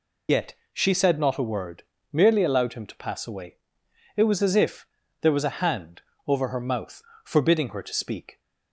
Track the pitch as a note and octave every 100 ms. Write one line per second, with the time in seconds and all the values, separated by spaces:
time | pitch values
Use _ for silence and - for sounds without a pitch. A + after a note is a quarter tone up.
0 | _ _ - C3+ - - _ - F#3+ G3
1 | F#3 D3+ C#3+ C3+ A#2 G#2 F2+ E2+ _ _
2 | _ C#3+ G#3 A3 D#3+ C3 B2 A#2+ G#2 -
3 | A2+ G2 - G2+ F2 _ _ _ _ _
4 | _ - A3 G3 G3 G3+ E3 - - _
5 | _ _ D#3+ C#3+ C#3 - F3+ A#2 E2 F2
6 | _ _ - C3+ B2+ B2+ B2 B2 F2+ -
7 | _ - - D#3 C3+ D#3+ B2+ G2+ - -
8 | - G2+ - _ _ _ _